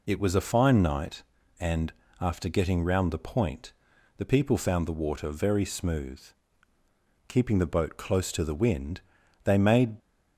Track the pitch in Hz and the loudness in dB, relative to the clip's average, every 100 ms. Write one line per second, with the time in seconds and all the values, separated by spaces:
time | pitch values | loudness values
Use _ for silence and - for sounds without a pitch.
0 | - 95 98 92 - 117 135 117 85 71 | -4 0 2 0 2 2 6 6 4 0
1 | 80 - _ _ _ _ 85 82 80 - | -6 -12 _ _ _ _ -2 -2 -4 -8
2 | _ _ 90 - 92 92 92 90 85 92 | _ _ -6 -4 -2 0 0 0 2 0
3 | 92 - - 127 90 64 - _ _ _ | 0 -4 -4 -2 -2 -4 -16 _ _ _
4 | _ _ - 135 143 127 - 87 80 80 | _ _ 0 0 2 0 2 0 -2 -4
5 | 78 73 78 76 98 104 95 - 90 78 | -4 -4 -8 -4 -2 0 -2 -4 -4 -4
6 | 67 65 - _ _ _ _ _ _ _ | -6 -14 -20 _ _ _ _ _ _ _
7 | _ _ _ 127 120 101 85 85 78 - | _ _ _ 0 2 0 2 0 -2 -6
8 | - 95 - - 78 76 117 80 69 92 | -2 -2 -2 -4 -4 0 0 0 -6 -10
9 | _ _ _ _ - 101 101 120 120 107 | _ _ _ _ 0 4 6 4 2 -4
10 | _ _ _ | _ _ _